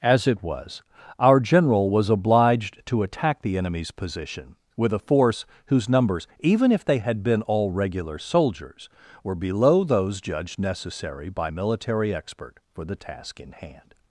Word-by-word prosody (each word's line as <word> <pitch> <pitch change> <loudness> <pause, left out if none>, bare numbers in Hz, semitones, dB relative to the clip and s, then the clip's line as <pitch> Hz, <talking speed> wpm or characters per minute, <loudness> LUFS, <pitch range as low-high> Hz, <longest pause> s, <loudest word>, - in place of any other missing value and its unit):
As 125 +3 +3
it 120 -7 +1
was, - - -9 0.4
our 135 +2 +8
General 120 - +4
was 105 +1 +1
obliged 115 0 +3
to 120 -5 0
attack 145 - -3
the 95 -4 -3
enemy's 85 -3 -5
position - - -10 0.2
with 115 -1 0
a 105 - -1
force 120 +1 +2 0.2
whose 130 -6 +1
numbers, 115 -10 +1
even 220 +11 +4
if 210 -6 +1
they 145 - +2
had 115 -3 -4
been 110 +1 0
all 105 -3 -1
regular 90 -4 -4
soldiers, 145 - -2 0.3
were 95 - -6
below 105 - +3
those 95 - -1
judged 90 -3 -8
necessary 95 -5 -7
by 80 -4 -5
military 105 +5 -3
expert - - -12
for - - -11
the - - -8
task - - -14
in - - -18
hand. - - -20
110 Hz, 160 wpm, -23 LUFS, 95-125 Hz, 0.4 s, our